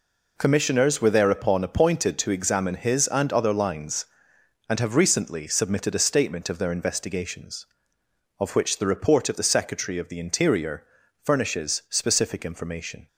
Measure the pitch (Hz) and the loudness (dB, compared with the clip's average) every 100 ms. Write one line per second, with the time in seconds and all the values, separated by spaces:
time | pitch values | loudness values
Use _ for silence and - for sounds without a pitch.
0 | _ _ _ _ 143 147 147 127 139 143 | _ _ _ _ 2 4 2 2 2 4
1 | 113 107 101 98 110 95 92 - 165 160 | 4 6 4 4 2 2 0 2 2 4
2 | 98 78 - 95 92 101 92 90 117 131 | -2 -2 -4 -2 0 0 -2 -2 -2 0
3 | 139 135 143 117 110 104 101 78 76 - | 0 0 0 2 2 0 0 -2 -8 -8
4 | - _ _ _ _ _ - 110 117 123 | -10 _ _ _ _ _ -4 -2 2 2
5 | 190 - 95 80 76 - 95 98 - 98 | 2 2 -2 -8 -4 -2 0 -2 -2 -2
6 | - 147 113 85 - 87 92 87 - - | 0 2 0 -4 -6 -4 -2 -2 -4 -4
7 | 95 90 87 - - - - _ _ _ | -6 -6 -6 -10 -14 -16 -16 _ _ _
8 | _ _ _ _ 101 - - - 98 98 | _ _ _ _ 0 0 0 -2 0 0
9 | - 147 - - - 120 - - - 87 | 4 4 4 -2 0 0 0 -8 -6 -6
10 | 85 87 85 - 165 98 78 76 _ _ | -6 -8 -6 0 2 2 0 -8 _ _
11 | _ _ - 139 107 90 76 - _ - | _ _ 0 0 0 -4 -4 -6 _ -4
12 | 117 - 110 98 85 82 85 82 - - | 0 0 0 -4 -8 -8 -8 -8 -10 -14
13 | 80 | -18